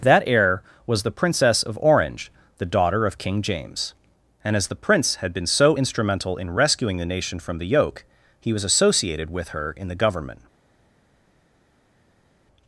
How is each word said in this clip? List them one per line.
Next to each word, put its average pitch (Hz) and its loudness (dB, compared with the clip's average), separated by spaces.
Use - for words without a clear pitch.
That 131 6
heir 98 2
was 107 0
the 113 0
princess 139 2
of 110 -6
Orange, 92 2
the - -6
daughter 92 2
of 98 -4
King 101 -2
James; 76 -6
and 107 -2
as 98 0
the - -8
prince - 0
had 92 -4
been 87 -6
so 147 4
instrumental 101 -2
in 90 -8
rescuing 107 0
the 85 -4
nation 90 -6
from 87 -8
the 85 -6
yoke, 101 0
he 113 -4
was 104 -2
associated 90 0
with 85 -8
her 78 -8
in 95 -10
the 90 -8
government. 87 -2